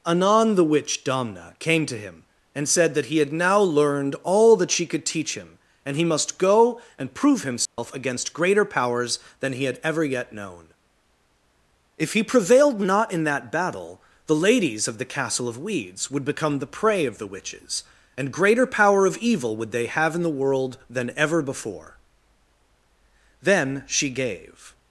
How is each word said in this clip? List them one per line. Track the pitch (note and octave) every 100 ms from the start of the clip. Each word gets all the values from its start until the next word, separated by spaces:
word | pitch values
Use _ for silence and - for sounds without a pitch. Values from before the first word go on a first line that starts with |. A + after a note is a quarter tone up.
Anon | E3+ F3 F#3+ A3 A3
the | G3
witch | D#3+ D3+ E3+ -
Domna | - C3 A#2 F#2 E2+ -
came | D#3+ E3
to | C#3+ A#2
him, | G2+ E2 _ _ _
and | C#3 D3
said | F3 E3
that | D3
he | C3 D#3
had | C#3
now | D#3+ F3+ G3+
learned | G3 D3 D3 C#3+ C#3 C#3
all | F3 G3 A3+
that | G#3+ E3+
she | - E3+
could | D#3+
teach | - E3 C#3
him, | - E2+ D#2+ _ _
and | C#3
he | C#3
must | E3+ D3+ - -
go | F#3 G#3+ A#3 A#3 - -
and | C3
prove | - C#4+ B3
himself | C#3 A#2+ - - A#2
against | C#3 C3 B2 -
greater | - F3+ G3+
powers | G3+ C#3+ B2 A#2+ A#2+ - - _
than | C3+
he | B2
had | C3+ B2
ever | D#3 D#3
yet | D3+ B2+ B2+
known. | G#2+ G2+ F2 D#2+ _ _ _ _ _ _ _ _ _ _ _ _ -
If | D#3+
he | G#3+
prevailed | G#3+ B3 F3 B3 D4 G#3+
not | F3+ G3+ A3
in | F3
that | D#3 C#3 B2
battle, | D3+ F3+ G2 E2+ F#2 _ _
the | -
ladies | D#3 F#3 B3+ D#3+ G#2+ B2+
of | A2+
the |
Castle | B2+ C#3+ B2 - A#2+
of | A#2
Weeds | F#3 F3+ F#2 F#2+ -
would | C#3+
become | C#3 C#3+ D#3 C#3+
the | C#3
prey | - A3 G3+
of | C3+ G2
the | G#2
witches, | G2 - - - - - _ _ -
and | C3+
greater | A#2 G3 A3+
power | B3+ - G#3 G3+
of | F#3+ -
evil | A#3 G#3 A#2+
would | A2 A2
they | A#2+
have | A#2+ D#3 D#3+
in | E3+
the | E3+
world | C#3 C3+ C3+ C3 B2 -
than | B2 A#2+
ever | C#3 D3+ E3
before. | C#3 B2+ A2+ E2+ D#2+ - _ _ _ _ _ _ _ _ _ _ _ _ _ _
Then | E3 F#3+ C3+ C#3
she | - - C#3+
gave | B2 B2+ F2 F#2+ - - _ _